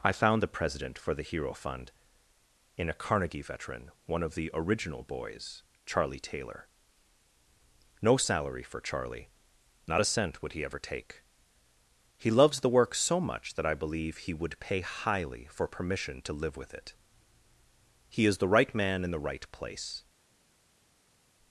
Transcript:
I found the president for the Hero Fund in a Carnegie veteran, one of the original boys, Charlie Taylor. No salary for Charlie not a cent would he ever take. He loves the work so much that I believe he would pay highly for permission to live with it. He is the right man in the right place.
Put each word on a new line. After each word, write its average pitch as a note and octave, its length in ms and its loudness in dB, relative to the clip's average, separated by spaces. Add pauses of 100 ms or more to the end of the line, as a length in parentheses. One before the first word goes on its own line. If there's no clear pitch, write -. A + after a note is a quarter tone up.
I G2+ 80 6
found A2 300 6
the F#2+ 60 2
president C#2 500 -4
for - 160 -2
the C#2+ 80 -2
Hero D2 320 -2
Fund C2 380 -8 (840)
in E2+ 140 -2
a D#2+ 40 -2
Carnegie E2+ 500 0
veteran, B1 480 -10 (160)
one E2+ 160 0
of D#2 100 -4
the D#2+ 180 -4
original E2 520 -2
boys, A#1 580 -10 (240)
Charlie C#2 340 0
Taylor. - 480 -10 (1300)
No A#2 160 8
salary C#2 460 0
for - 180 -10
Charlie B1 480 -6 (580)
not E2 140 4
a F2 40 4
cent - 360 0
would D#2 120 -6
he D2+ 120 -6
ever C#2 140 -6
take. - 460 -10 (920)
He - 140 0
loves C#3 300 8
the B2+ 100 4
work A#2+ 240 6
so - 260 2
much B1 360 -4
that D#2 100 -2
I D#2 80 2
believe D#2+ 440 -2
he - 160 -6
would D#2+ 260 -4
pay F#2+ 220 -2
highly D#2 680 -2
for - 180 -2
permission F2 560 -4
to D#2 100 -6
live D2 220 -4
with D2+ 200 -12
it. - 180 -14 (1120)
He G#2+ 200 4
is G2 100 4
the F#2+ 100 2
right A2+ 280 6
man F#2+ 280 0
in F2+ 60 0
the E2+ 80 -2
right C#2 340 -4
place. - 520 -10 (1500)